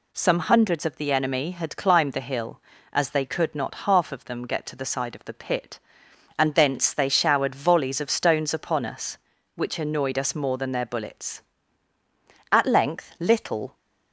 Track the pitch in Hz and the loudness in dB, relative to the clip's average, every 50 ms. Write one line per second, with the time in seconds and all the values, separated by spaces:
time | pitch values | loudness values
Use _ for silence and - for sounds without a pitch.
0 | _ _ _ - - 190 170 175 156 - - 233 220 208 175 151 - 160 - _ | _ _ _ 0 2 2 2 2 2 4 4 4 4 4 0 -2 -2 -6 -4 _
1 | 151 143 139 131 135 135 135 127 135 170 180 175 170 147 - - - 196 180 170 | -2 0 0 0 0 0 -2 -2 -4 -6 -6 -6 -6 -6 -6 -2 2 4 4 6
2 | 156 139 127 139 123 131 135 120 113 117 - _ _ _ - - _ _ - 143 | 4 2 -2 -6 -6 -4 -4 -4 -4 -6 -10 _ _ _ -20 -20 _ _ -2 -2
3 | 143 - - 143 135 _ - - 170 151 - 147 131 - - - - 208 196 - | -2 0 0 -2 -2 _ 0 0 0 0 0 -4 -6 -4 -6 -6 0 4 4 4
4 | - - 139 120 _ - 123 120 123 120 - - - - - 127 131 - - 131 | 4 0 -10 -12 _ -8 -8 -8 -4 -4 -4 -6 -6 -8 -10 -8 -8 -6 -4 -4
5 | 123 120 - - - - 113 _ - - - - - _ - - _ _ _ _ | -4 -6 -8 -10 -12 -12 -14 _ -4 -4 -4 -4 -4 _ -20 -20 _ _ _ _
6 | _ _ _ _ _ _ _ - 156 156 147 170 151 139 135 - - - - - | _ _ _ _ _ _ _ 0 0 2 4 4 4 4 2 0 -2 -2 0 0
7 | 139 139 - - - 165 143 139 139 135 131 139 143 180 175 165 139 131 135 - | 0 0 0 2 2 2 2 2 2 -2 -4 0 4 4 4 4 4 0 -4 -6
8 | 151 - - - - 175 160 156 156 147 - 156 - - 165 143 123 113 - - | -4 -4 -4 2 4 4 4 4 2 -2 -4 -6 -2 -2 -2 0 0 -4 -8 -10
9 | - - - _ _ _ _ _ _ _ _ - 165 - - - 156 151 151 151 | -12 -12 -12 _ _ _ _ _ _ _ _ -4 -4 -4 -2 -4 -4 -2 0 0
10 | 139 135 131 131 135 - - 151 143 135 127 123 135 131 131 123 123 - 120 117 | 0 0 -2 -2 -4 -2 -4 -2 -2 -2 0 -2 -2 -2 -2 -2 -2 -2 -4 -6
11 | 107 - - _ - - - - _ _ _ _ _ _ _ _ _ _ _ _ | -6 -6 -12 _ -12 -12 -12 -12 _ _ _ _ _ _ _ _ _ _ _ _
12 | _ _ _ _ _ _ _ _ _ _ - 226 - - 233 160 113 131 165 - | _ _ _ _ _ _ _ _ _ _ 2 2 4 4 4 4 2 2 -4 -8
13 | - - - _ 170 185 233 220 _ - 123 107 110 - _ _ _ _ _ _ | -14 -20 -10 _ 2 2 2 2 _ -6 -6 -4 -6 -8 _ _ _ _ _ _
14 | _ _ | _ _